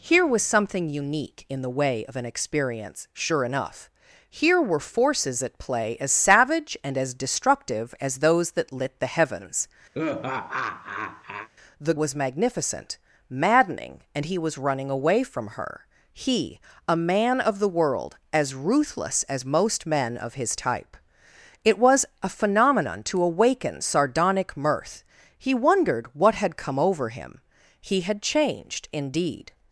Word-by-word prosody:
Here 350 +2 +6
was 235 -9 +2
something 195 -6 +1
unique 145 -1 -6
in 135 -1 -7
the 130 - -5
way 130 -4 -1
of 135 - -17
an 125 -2 -6
experience, 120 -3 -4
sure 155 -6 0
enough; 135 +3 -6 0.4
here 355 +4 +4
were 290 - +1
forces 155 - +1
at 125 - -8
play 115 -3 -4
as 140 -1 -1
savage 290 - +6
and 135 -1 -5
as 130 -1 -2
destructive 135 - 0
as 135 -1 -2
those 165 +4 +3
that 170 -4 -3
lit 130 0 -7
the 130 - -3
heavens. 160 -4 0 2.1
The 165 +2 0
was 150 -2 -2
magnificent, 150 - -2 0.3
maddening 230 - +2
and 145 - -2
he 185 +5 -4
was 160 -3 -4
running 135 0 -3
away 160 - +2
from - - -8
her! - - -9 0.3
He, 255 -4 -3 0.3
a 170 - +4
man 205 +10 +2
of 220 -4 0
the 205 -4 0
world, 160 -5 0 0.2
as 150 -3 +1
ruthless 230 - 0
as 135 -2 -5
most 160 +11 +1
men 140 -7 -1
of 120 0 -9
his 120 -5 -2
type! - - -4 0.7
It 220 -2 +6
was 255 +3 +7 0.2
a 190 - -2
phenomenon 210 - +3
to 180 - -1
awaken 220 +9 +2
sardonic 170 +7 +2
mirth. 150 +1 -3 0.3
He 265 - -1
wondered 285 - +3
what 205 +8 +5
had 195 -5 -2
come 140 -1 -5
over 160 -8 +1
him. 120 - -14 0.4
He 195 - -1
had 205 +3 -3
changed, 300 +2 -1
indeed. 155 +3 -4
160 Hz, 145 wpm, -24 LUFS, 135-215 Hz, 2.1 s, was